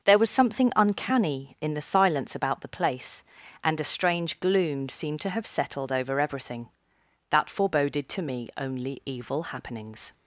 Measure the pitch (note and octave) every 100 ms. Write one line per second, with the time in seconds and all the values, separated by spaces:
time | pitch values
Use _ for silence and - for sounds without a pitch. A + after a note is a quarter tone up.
0 | - G3+ A3 - B3+ - B3+ - G#3 G3+
1 | - F3 E3+ C3+ C3+ - D#3 D3+ - F#3+
2 | F#3+ D3 - - C3+ C3 - - E3+ B2+
3 | - - _ - - - D#3+ D#3 D3+ -
4 | F3+ F3 E3 - F#3 F#3+ E3+ C#3 C3+ -
5 | D3+ D3+ - G3 - - C#3 - C3+ C3
6 | B2+ C3+ D3 C3+ - A#2+ A#2+ _ _ _
7 | _ _ _ D3+ - - G3 D3 C#3+ D3
8 | C3+ - D#3 B2 A#2+ - C3+ C3 B2+ C#3
9 | - B2+ A#2 C#3+ E3 B2+ - A#2 G#2+ G#2+
10 | - _